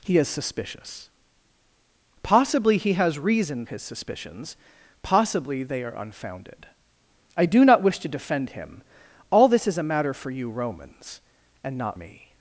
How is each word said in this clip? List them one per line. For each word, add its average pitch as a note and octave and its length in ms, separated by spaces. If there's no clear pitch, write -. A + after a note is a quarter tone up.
He F3+ 140
is D3 100
suspicious. - 800
Possibly A3+ 540
he G3 160
has E3+ 260
reason D3+ 460
his G#2 160
suspicions; - 760
possibly D#3 600
they C3 200
are A#2 140
unfounded. G2+ 720
I F3 80
do G3+ 200
not A#3+ 180
wish F#3+ 180
to - 80
defend C#3 420
him. - 320
All A#3 180
this A#3 180
is F3 120
a E3 40
matter D3+ 320
for - 160
you B2+ 200
Romans, A2 680
and C3+ 120
not A2+ 220
me. D#2+ 360